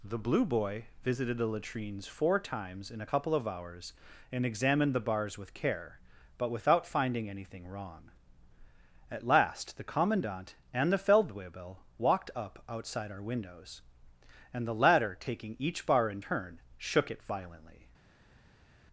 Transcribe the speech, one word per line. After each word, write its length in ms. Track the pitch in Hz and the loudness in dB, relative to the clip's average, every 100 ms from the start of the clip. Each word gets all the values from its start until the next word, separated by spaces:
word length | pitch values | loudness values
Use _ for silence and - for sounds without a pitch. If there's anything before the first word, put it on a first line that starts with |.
The 140 | 101 113 | -4 -4
"Blue 280 | 110 175 | 2 2
Boy" 420 | 214 117 101 104 - - | 4 2 2 -4 -10 -4
visited 340 | 127 123 120 120 | -2 0 0 0
the 80 | |
latrines 600 | 113 107 - 117 104 98 98 | 0 0 -4 -6 -6 -6 -10
four 320 | - 156 190 | 2 4 4
times 500 | 190 117 95 92 98 | 0 -6 -4 -8 -10
in 120 | 113 | -8
a 100 | 107 | 0
couple 260 | 143 160 | 0 2
of 140 | 156 110 | 0 0
hours 460 | 90 87 87 - - - - - | -4 -8 -10 -14 -16 -20 -20 -8
and 160 | 127 123 | -2 -2
examined 480 | 104 131 143 147 | 2 2 4 4
the 60 | 127 | 2
bars 360 | 110 107 104 - | 0 0 -2 -6
with 180 | 98 | -14
care, 440 | - 147 92 82 - - - - - | -2 -2 -2 -8 -16 -20 -20 -20 -6
but 140 | 123 | -4
without 340 | 117 - 170 - | 0 4 4 4
finding 420 | 151 131 120 107 | 0 2 0 -4
anything 380 | 98 95 95 90 | -8 -12 -12 -10
wrong. 460 | 101 95 80 80 - - - - - - - - - - | -8 -8 -12 -18 -20 -20 -20 -20 -20 -20 -20 -20 -20 -10
At 160 | 110 117 | -6 6
last 500 | 147 92 - - - | 6 6 -2 -12 -10
the 60 | |
Commandant 720 | - 147 185 214 113 92 92 - - | -4 0 2 2 -2 -6 -10 -18 -6
and 200 | 123 151 | 0 2
the 100 | 190 | 2
Feldwebel 760 | - 214 170 101 90 85 90 92 - - | 6 6 6 -6 -10 -10 -12 -14 -18 0
walked 320 | 123 185 - 123 | 4 4 0 -8
up 260 | 101 - - | -8 -10 -8
outside 420 | 113 - 117 107 | -8 -6 -6 -6
our 120 | 98 | -8
windows, 600 | 101 123 92 87 - - - - - - - - - | -4 -4 -6 -12 -16 -18 -20 -20 -20 -20 -20 -20 -10
and 160 | 123 117 | -6 -4
the 60 | |
latter 420 | 110 143 165 107 90 | 6 6 6 4 -4
taking 380 | - 110 110 110 | -6 -6 -8 -4
each 260 | 143 - | -4 -2
bar 240 | - 131 113 | 4 4 4
in 120 | 101 | -2
turn 420 | - - 90 85 - - | -4 -4 -4 -14 -20 -12
shook 340 | - 156 - | 2 2 2
it 120 | 110 | -8
violently. 680 | - 101 90 80 80 82 - - - - - - - - - - - | -4 -6 -6 -16 -20 -20 -20 -20 -20 -20 -20 -20 -20 -20 -20 -20 -20